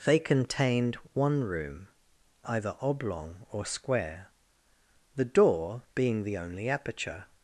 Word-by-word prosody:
They 150 +2 +7
contained 125 -5 +2 0.2
one 140 +1 +3
room, 85 - -6 0.6
either 110 -4 -2
oblong 100 - -4
or 105 -2 -5
square, - - -2 0.9
the 130 - +2
door 120 - +5
being 120 -5 +1
the 100 0 -3
only 90 +7 -6
aperture. 140 - -4
120 Hz, 115 wpm, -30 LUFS, 95-135 Hz, 0.9 s, They